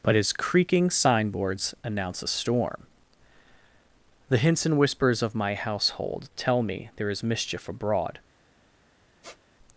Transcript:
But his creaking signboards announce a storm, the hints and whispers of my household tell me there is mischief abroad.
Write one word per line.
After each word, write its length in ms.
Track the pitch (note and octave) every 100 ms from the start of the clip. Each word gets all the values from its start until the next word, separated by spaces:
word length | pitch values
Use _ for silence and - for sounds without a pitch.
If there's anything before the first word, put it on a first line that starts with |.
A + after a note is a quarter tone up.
But 120 | -
his 180 | G#2+ G2+
creaking 560 | - - F3+ F3+ F3+ F3+
signboards 840 | - C3+ A2+ G#2+ F#2+ F#2+ F#2+ - -
announce 400 | A#2+ G#2 F#2 -
a 40 | -
storm, 600 | - - B2 F#2+ - - _ _ _ _ _ _ - _ _ _ _ _ _ _
the 80 | B2+
hints 280 | D#3 E3
and 120 | E3 D3
whispers 440 | C#3+ - C3 A2+
of 140 | A2+
my 180 | A2 G2+
household 760 | G2+ A2+ G#2 - - - - - -
tell 260 | - B2
me 260 | G#2+ F#2 A2
there 140 | - G#2
is 120 | G2+
mischief 460 | A2+ A2+ - - -
abroad. 520 | G#2+ G#2 G2+ E2 - _ _ _ _ _ _ _ _ _ _ - - _ _ -